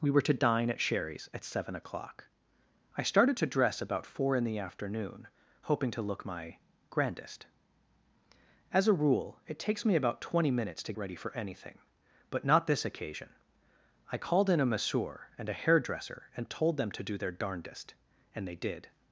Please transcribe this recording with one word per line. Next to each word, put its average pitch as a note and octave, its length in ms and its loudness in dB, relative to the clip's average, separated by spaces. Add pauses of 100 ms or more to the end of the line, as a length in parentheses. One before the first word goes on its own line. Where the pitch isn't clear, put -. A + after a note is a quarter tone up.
We C#3+ 80 2
were C#3 120 6
to D3 120 2
dine A#2 380 4
at - 100 -4
Sherry's E2 500 -2
at - 120 -10
seven F#2 320 -4
o'clock. - 520 -10 (720)
I D3+ 60 -4
started A#3+ 340 4
to - 80 2
dress B2+ 380 2
about G2 240 -2
four C3+ 280 0
in B2 80 2
the A2 140 -2
afternoon G2+ 680 -6 (380)
hoping C3+ 260 0
to B2 100 -4
look G2+ 240 -4
my F2 320 -8 (320)
"grandest." - 560 -4 (1300)
As F#3+ 140 6
a G#3+ 60 6
rule, C3 520 2
it - 140 -8
takes - 260 -4
me G#3 100 6
about B2+ 240 2
twenty E3 300 2
minutes A2+ 340 -2
to G#2+ 140 -6
ready F#2+ 180 -6
for - 180 -8
anything, G#2 440 -8 (520)
but B2+ 140 -2
not D3+ 220 6
this D3+ 180 2
occasion. - 460 -8 (840)
I B2 60 -4
called F#3+ 320 2
in E3+ 100 6
a C3+ 60 4
masseur G#2 720 -2
and A2 100 -6
a G2+ 120 -4
hairdresser C#3 640 0 (120)
and A#2+ 140 -6
told D#3+ 260 0
them A2+ 160 -2
to - 120 -8
do G2+ 120 -4
their F#2+ 160 -4
darndest, F#2 640 -8 (420)
and G2+ 100 -4
they F2 100 -6
did. F2 340 -6 (220)